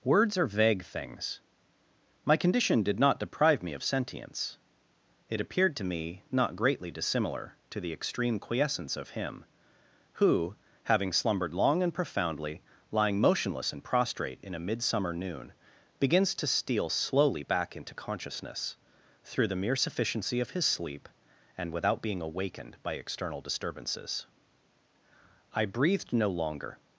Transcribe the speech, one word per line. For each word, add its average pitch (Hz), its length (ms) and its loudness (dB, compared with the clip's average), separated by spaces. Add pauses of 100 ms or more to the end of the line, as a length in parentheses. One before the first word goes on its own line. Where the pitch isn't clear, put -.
Words 202 320 4
are 175 120 2
vague 104 360 4
things. - 580 -8 (840)
My 147 100 8
condition 180 460 4
did 101 180 2
not 135 200 6
deprive 147 420 4
me 87 100 -4
of 71 120 -6
sentience. - 720 -4 (720)
It 117 140 -2
appeared 180 340 2
to - 80 -4
me 87 380 -4 (100)
not 123 240 2
greatly 107 340 0
dissimilar 78 680 -2 (100)
to - 120 -6
the 87 120 -4
extreme 120 460 -2
quiescence - 580 -2
of 69 140 -8
him, 69 340 -6 (720)
who, 104 420 4 (280)
having 98 280 2
slumbered 90 400 0
long 131 300 4
and 175 100 0
profoundly, 80 680 -4 (280)
lying 107 300 2
motionless 107 540 2
and 71 100 -12
prostrate 120 580 -2
in 95 120 -8
a 82 120 -4
midsummer 107 460 -2
noon, 85 400 -6 (460)
begins 175 380 2
to - 100 -4
steal 101 420 0
slowly 127 540 2
back 90 340 -2
into - 160 -10
consciousness, - 840 -8 (440)
through - 260 0
the 92 140 0
mere 120 140 2
sufficiency 120 640 -2
of 120 120 -4
his 175 120 -2
sleep, - 460 -4 (480)
and 85 160 -4
without 95 260 2
being 98 220 -2
awakened 80 600 -6
by 85 120 -4
external 73 480 -6
disturbances. - 800 -6 (1300)
I 110 140 2
breathed 139 440 0
no 110 200 4
longer. 78 500 -4 (180)